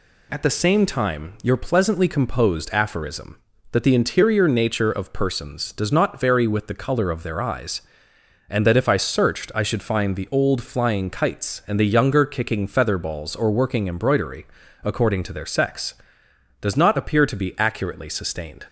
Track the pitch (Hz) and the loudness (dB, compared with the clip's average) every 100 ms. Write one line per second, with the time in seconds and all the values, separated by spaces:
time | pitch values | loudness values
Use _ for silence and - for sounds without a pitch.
0 | _ _ _ 143 147 - 175 208 196 - | _ _ _ -2 -2 2 2 4 2 0
1 | 101 76 80 - 117 123 - 175 190 175 | -2 -4 -10 -4 0 0 2 2 2 2
2 | 185 143 123 - 113 82 76 104 107 85 | 0 2 0 2 2 0 -2 -2 -2 -4
3 | 73 - - - _ _ - 120 135 123 | -8 -10 -14 -20 _ _ -2 2 4 4
4 | 120 - 220 214 156 120 117 - 110 - | 4 4 4 4 4 4 0 0 0 0
5 | 92 - 95 - 73 73 - - 104 151 | -6 -2 -2 -2 -10 -10 -12 -4 0 2
6 | 202 - 131 127 113 104 - 98 - 127 | 0 0 0 2 2 0 -4 -10 -4 -2
7 | 92 82 82 82 120 67 64 - _ _ | 0 -2 -6 -6 -6 -6 -8 -10 _ _
8 | _ _ _ _ _ 104 107 117 - 98 | _ _ _ _ _ 2 6 6 4 2
9 | - - 175 85 - 110 104 104 - 110 | 2 2 2 0 -6 -4 -2 -4 -2 0
10 | 101 95 95 135 139 131 - 127 120 104 | 0 -2 -2 0 2 0 -2 -2 0 0
11 | 92 - - 76 - - - 107 104 113 | -4 -2 -4 -4 -12 -12 -4 2 4 4
12 | 131 147 139 - 120 107 98 - 113 95 | 4 2 0 -2 -4 -2 0 0 2 0
13 | 85 78 76 - 113 107 127 120 95 87 | -2 -6 -8 -2 0 2 0 -2 -4 -2
14 | 113 143 73 65 - - - _ 104 - | 0 0 -2 -10 -16 -20 -20 _ -6 2
15 | 117 95 90 80 76 - 143 - - - | 2 2 -4 -8 -4 -2 -2 -4 -12 -12
16 | _ _ _ _ _ _ 101 110 180 147 | _ _ _ _ _ _ -2 2 2 2
17 | - 151 143 98 95 - 110 - 90 80 | 0 2 2 0 -4 -2 -2 -2 -8 -6
18 | 78 - 101 - 80 69 - | -10 -8 -8 -8 -12 -14 -20